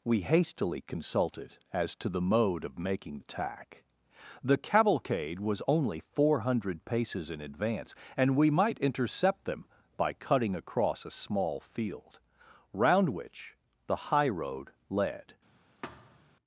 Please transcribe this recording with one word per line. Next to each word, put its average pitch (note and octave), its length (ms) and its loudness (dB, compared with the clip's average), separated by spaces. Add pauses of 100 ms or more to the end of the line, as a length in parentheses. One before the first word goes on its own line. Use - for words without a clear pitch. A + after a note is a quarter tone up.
"We A#2 180 2
hastily F2+ 600 0
consulted - 760 -4 (140)
as E2+ 260 -2
to - 120 -4
the F2+ 120 -2
mode F#2+ 420 2
of C2+ 160 -8
making F#2 400 -6
attack. - 680 -10 (600)
The C3 140 4
cavalcade A2+ 840 2
was G#2 260 -2
only C3+ 320 2
four D3 420 2
hundred G2+ 440 0
paces G#2+ 440 -2
in D2+ 120 -8
advance, D#2+ 520 -4 (220)
and C3 220 4
we D3+ 120 6
might F3+ 300 2
intercept C#3 640 0
them C2 200 -6 (320)
by D2+ 160 0
cutting A#2 420 0
across F2 500 -2
a - 60 -10
small F2 480 -4
field, - 600 -8 (540)
round D3+ 360 4
which - 480 -10 (300)
the F#2+ 80 0
high D3 340 2
road C#2 420 -6 (180)
led. F#2+ 460 -2 (1120)